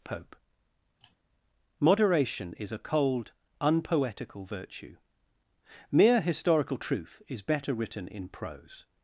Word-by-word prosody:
Pope. - - -10 1.5
Moderation 155 - +3
is 105 0 -9
a 110 - -5
cold 135 -6 -1 0.3
unpoetical 145 - 0
virtue. 95 - -11 0.9
Mere 230 +10 +7
historical 165 -4 +1
truth - - -5
is 100 - -8
better 145 +1 -1
written 110 -4 -6
in 95 -2 -10
prose. - - -12
140 Hz, 100 wpm, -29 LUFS, 105-160 Hz, 1.5 s, Mere